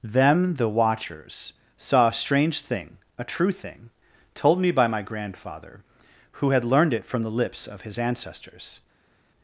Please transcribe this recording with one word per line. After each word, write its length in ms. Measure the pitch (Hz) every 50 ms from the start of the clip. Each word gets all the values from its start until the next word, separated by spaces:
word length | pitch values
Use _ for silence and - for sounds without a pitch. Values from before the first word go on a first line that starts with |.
| -
"Them 520 | 107 104 127 131 139 151 175 180 185 165
the 140 | 131 120 110
watchers 840 | 104 113 113 110 113 110 - - 80 78 65 - - - - - - _ _ _ _
saw 300 | _ - - 143 127 120
a 60 | 113 110
strange 480 | - - - 143 139 147 165 156 -
thing, 360 | - - 123 95 80 - - - _ _ _ -
a 40 | 120
true 280 | - - - 170 202
thing, 400 | 190 - - 90 - - 117 117 _ _ _ _ _ _ _ _ _
told 260 | - - 143 170 185
me 120 | 185 180
by 160 | 151 135 120
my 160 | 117 113 107 101
grandfather, 800 | - 110 107 104 101 95 - - 95 78 80 80 80 - 104 _ _ _ _ _ _ _ _ _ _ _
who 160 | - 143 139
had 160 | 135 127 117
learned 280 | 120 127 143 170 160 123
it 120 | 110 -
from 160 | - - 117
the 80 | 113 110
lips 380 | 107 120 120 95 - - -
of 140 | - 107 95
his 180 | - 107 101 117
ancestors. 840 | 117 120 123 - - - - - - - - - - - - - _ _ _ _ _ _ _ _ _ _ _ _